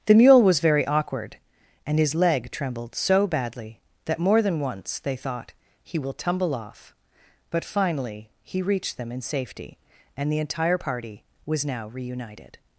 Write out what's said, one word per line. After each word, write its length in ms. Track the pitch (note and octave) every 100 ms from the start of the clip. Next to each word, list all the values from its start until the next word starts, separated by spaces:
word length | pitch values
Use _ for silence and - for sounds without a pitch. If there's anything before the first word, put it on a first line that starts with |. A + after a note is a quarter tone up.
| -
The 80 |
Mule 260 | G#3+ B3+ C4
was 180 | G3+ F3
very 260 | D#3+ D3 C#3
awkward, 500 | D3+ - B2 G2+ - _ _ _ _
and 140 | - D3+
his 160 | D3+
leg 360 | D#3 F3+ C#3 A#2
trembled 440 | - C3+ A#2 A#2+
so 320 | - - F#3+ G3+
badly 520 | D3+ A#2+ A#2+ A2 A2 _ _
that 140 | - D#3+
more 220 | F3+ A3
than 180 | G#3 D#3+
once 400 | C#3 F#2+ - -
they 160 | C#3+
thought 380 | C3 C3+ B2 - - _ _
he 160 | - D#3+
will 140 | C3+
tumble 420 | - - F3+ F3+
off, 400 | B2+ G#2+ - - _ _ _ _ _ _
but 140 | E3+
finally 680 | - G3+ F#3 D3+ B2 G#2+ G#2+ _
he 180 | - F#3
reached 360 | F#3 G3 - -
them 140 | A#2
in 100 | B2
safety, 580 | - C#3+ B2 - D#2+ - _ _ _ -
and 160 | D3
the 60 | D3+
entire 400 | D3+ - E3 F3+
party 480 | - B2 A#2 G#2 _ _ -
was 180 | D3+
now 220 | C#3+ B2 A2
reunited. 720 | B2+ B2 B2 A2+ G#2 D2 - _